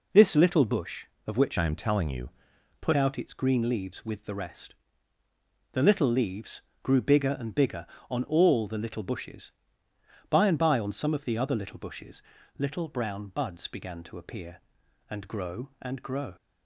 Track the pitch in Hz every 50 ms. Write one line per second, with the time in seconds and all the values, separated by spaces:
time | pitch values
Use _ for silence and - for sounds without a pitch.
0 | _ _ _ 190 214 - - 151 170 175 - 170 131 104 123 98 82 - - -
1 | - _ _ _ _ - 101 113 139 - - 87 82 80 78 - - 113 107 101
2 | 85 76 67 62 62 - _ _ _ _ _ _ _ _ _ _ - - 151 143
3 | 135 139 135 - 113 - - - 131 131 131 123 113 120 123 104 95 92 90 -
4 | _ 110 107 101 _ - 98 101 92 85 - - - - - _ _ _ _ _
5 | _ _ _ _ _ _ _ _ _ _ _ _ _ _ - 127 135 - - -
6 | 147 123 117 131 120 92 92 104 107 - - - _ _ _ _ _ - 135 131
7 | 107 - 143 147 143 135 143 - 117 113 98 139 139 - - 85 82 - - -
8 | - _ 123 120 123 - 151 160 185 180 143 117 110 101 110 104 107 113 - -
9 | 98 92 123 117 - - - 107 - - _ _ _ _ _ _ _ _ _ _
10 | _ _ - - _ _ - 165 208 202 175 135 165 160 143 120 104 101 104 -
11 | - 151 156 139 - 127 113 110 127 - 139 107 98 - - - - 90 - -
12 | - - - - _ _ _ - - _ _ - 139 139 - 180 165 147 - 127
13 | 117 107 98 101 104 95 _ 151 135 101 87 87 - - - 98 - 92 87 85
14 | 85 - - 90 85 - - 104 85 85 90 - _ _ _ _ _ _ _ _
15 | _ _ 107 104 98 - - 104 92 87 87 104 135 - _ _ - 127 131 127
16 | - - 131 139 143 101 90 _ _ _ _ _ _